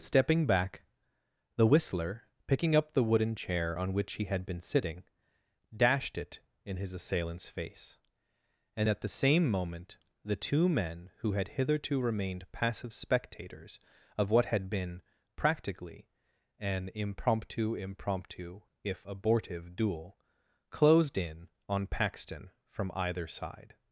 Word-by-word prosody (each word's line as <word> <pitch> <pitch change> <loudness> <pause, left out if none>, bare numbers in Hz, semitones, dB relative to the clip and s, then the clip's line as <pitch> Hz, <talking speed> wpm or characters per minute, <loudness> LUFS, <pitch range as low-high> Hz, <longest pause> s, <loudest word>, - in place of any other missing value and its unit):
Stepping 150 +4 +4
back, 95 0 +2 0.8
the 115 - +8
whistler, 105 - +3 0.2
picking 155 +3 +3
up 155 0 +4
the 130 - +5
wooden 110 0 +3
chair 85 -4 -2
on 95 +1 -2
which 100 0 -1
he 105 - -3
had 95 -2 -3
been 90 -2 -5
sitting, 85 0 -1 0.7
dashed 130 +3 +4
it - - -7 0.3
in 95 -2 -5
his 95 0 -5
assailant's 85 -1 -3
face. - - -10 0.8
And 105 0 +2
at 105 -1 +1
the 105 - -3
same 145 - +5
moment 90 -2 -4 0.3
the 105 -2 -2
two 155 +10 +3
men 90 - -2
who 110 - -1
had 100 +7 -2
hitherto 145 0 +1
remained 95 -6 -2
passive 115 0 -2
spectators - - -3 0.4
of 105 -1 +1
what 120 +2 +6
had 95 -4 -1
been, 90 -3 -4 0.3
practically, - - -2 0.5
an 95 -2 -3
impromptu 110 +2 -1
impromptu 95 -1 -6 0.2
if 95 -2 -5
abortive 95 -4 -1
duel, 95 -3 -2 0.5
closed 155 -4 +6
in 85 -1 -5 0.2
on 100 0 -1
Paxton - - -3
from 95 -2 -5
either 90 -2 -2
side. - - -10
100 Hz, 135 wpm, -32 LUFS, 90-115 Hz, 0.8 s, the